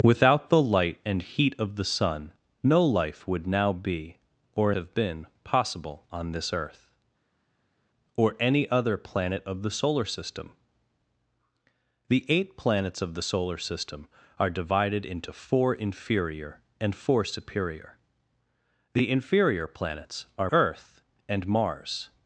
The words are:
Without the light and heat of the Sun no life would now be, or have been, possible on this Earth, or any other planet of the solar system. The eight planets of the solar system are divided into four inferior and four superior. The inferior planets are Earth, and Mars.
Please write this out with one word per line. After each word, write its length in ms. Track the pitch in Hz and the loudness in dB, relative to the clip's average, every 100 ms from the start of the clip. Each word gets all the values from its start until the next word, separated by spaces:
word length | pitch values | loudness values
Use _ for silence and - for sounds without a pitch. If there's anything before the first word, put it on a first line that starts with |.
Without 460 | 117 120 131 147 - | 6 8 6 6 4
the 120 | 165 | 4
light 360 | 135 98 87 - | 6 2 2 -2
and 160 | 107 95 | -2 -2
heat 320 | - - 143 - | -2 0 0 0
of 160 | 104 | -4
the 100 | 101 | -2
Sun 460 | 95 - 95 76 76 _ _ _ | -4 0 0 0 -10 _ _ _
no 200 | 131 165 | 4 4
life 440 | 165 98 78 - - | 4 2 0 -6 -4
would 180 | 90 | -4
now 260 | 87 98 101 | 0 2 2
be, 460 | 90 95 85 80 - _ _ _ | 0 -4 -4 -8 -18 _ _ _
or 160 | - 104 | 0 0
have 200 | 98 85 | 0 -4
been, 320 | - 104 80 78 _ | -4 -2 -4 -12 _
possible 640 | - 131 120 87 78 73 _ | -2 0 0 -6 -10 -12 _
on 200 | 85 85 | -8 -6
this 220 | 82 - | -6 -4
Earth, 380 | 87 76 - _ _ _ _ _ _ _ _ _ _ _ _ _ - | -6 -6 -12 _ _ _ _ _ _ _ _ _ _ _ _ _ 0
or 200 | 110 107 | 2 2
any 280 | 120 143 143 | 2 2 2
other 280 | 123 117 101 | 0 0 -4
planet 460 | - 98 92 95 - | -4 -2 -2 -4 -6
of 160 | 95 | -6
the 80 | 104 | -6
solar 360 | - 147 147 101 | -2 -2 0 -4
system. 480 | - 82 - - _ _ _ _ _ _ _ _ _ _ _ _ _ _ _ _ | -8 -10 -12 -14 _ _ _ _ _ _ _ _ _ _ _ _ _ _ _ _
The 180 | 131 - | 0 2
eight 280 | 165 190 - | 0 0 -4
planets 440 | 127 101 95 - | 0 2 0 -4
of 140 | 90 | -6
the 80 | 82 | -4
solar 380 | - 98 90 85 | -4 -2 -2 -6
system 500 | - 82 - 76 76 _ _ - | -8 -8 -8 -12 -18 _ _ -2
are 100 | 98 | -2
divided 540 | 87 82 98 101 104 | -2 0 0 2 -2
into 300 | 101 - - | -4 -10 -10
four 400 | - - 131 127 | -18 -2 2 2
inferior 880 | 123 107 - - 107 85 78 76 - _ _ | 0 -4 -8 -2 0 0 -6 -12 -16 _ _
and 160 | 107 98 | -4 -2
four 300 | - 127 95 | 0 0 0
superior. 720 | - - 104 90 78 - _ _ _ _ _ _ _ _ _ _ | -8 -8 -4 -4 -8 -16 _ _ _ _ _ _ _ _ _ _
The 160 | 123 117 | -2 0
inferior 580 | 131 - 196 185 92 80 | 0 2 2 4 0 -4
planets 580 | - 85 76 - - - - | -6 -6 -6 -12 -14 -14 -4
are 120 | 95 | 2
Earth, 520 | 165 110 73 - _ _ _ - | 2 2 -2 -18 _ _ _ -6
and 180 | 101 92 | -4 0
Mars. 680 | 107 101 71 - - - _ | 0 0 -4 -10 -12 -12 _